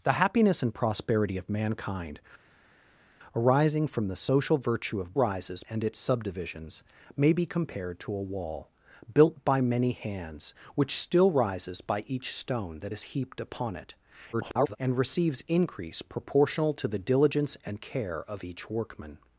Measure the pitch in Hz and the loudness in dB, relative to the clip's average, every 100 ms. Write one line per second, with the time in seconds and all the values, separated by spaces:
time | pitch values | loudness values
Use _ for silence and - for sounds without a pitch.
0 | 143 120 190 233 214 180 123 - 113 107 | 0 2 4 6 4 4 0 0 0 0
1 | - 110 101 95 - 104 107 107 - 95 | 0 2 2 -2 -4 -2 -2 -2 -4 -6
2 | 82 73 - - _ _ _ _ _ _ | -6 -12 -18 -20 _ _ _ _ _ _
3 | _ _ - 117 120 135 156 151 151 - | _ _ -8 2 4 6 4 2 -2 -2
4 | 101 92 - 139 - 156 123 117 - 107 | -2 0 4 4 4 0 0 -4 -2 -4
5 | 90 113 117 95 - 90 - 110 107 - | -2 0 0 0 -2 -2 -2 -2 -2 0
6 | - 123 104 90 82 80 80 - _ - | 2 0 -2 -6 -8 -10 -10 -10 _ -20
7 | - - 147 165 175 170 165 - 90 87 | -12 2 4 4 0 -2 -4 -4 -8 -8
8 | - 101 98 95 85 73 - _ _ - | -6 -6 -6 -6 -6 -8 -12 _ _ -20
9 | - 123 156 - - 135 123 120 123 110 | 0 6 6 4 0 2 2 2 0 -2
10 | 110 98 82 76 - - - - 139 - | -6 -6 -10 -8 -10 -10 -8 -2 0 0
11 | - 175 190 143 110 92 - 90 - 104 | 2 4 6 4 0 0 -2 -2 -2 -4
12 | 110 131 - - - 123 92 80 101 104 | -2 -6 -4 -6 -4 -4 -6 -8 -6 -4
13 | - 143 123 - 110 - 120 82 - - | -4 -4 -6 -8 -12 -6 -6 -6 -12 -20
14 | _ - - 113 - 120 135 - 127 123 | _ -20 -6 -6 -2 0 0 0 -2 2
15 | 131 - 170 131 - 170 175 - 82 - | 2 2 0 0 0 0 0 -4 -6 -6
16 | - 120 - 139 139 - 156 143 117 101 | -6 -10 0 4 4 2 -2 -2 -4 -4
17 | 92 131 147 147 143 - - 104 - 139 | 2 4 4 4 -2 -4 -6 -10 -8 -6
18 | 98 80 - 104 90 85 - 110 107 - | -4 -6 -8 -10 -10 -12 -6 -6 -6 -10
19 | 80 71 _ | -16 -16 _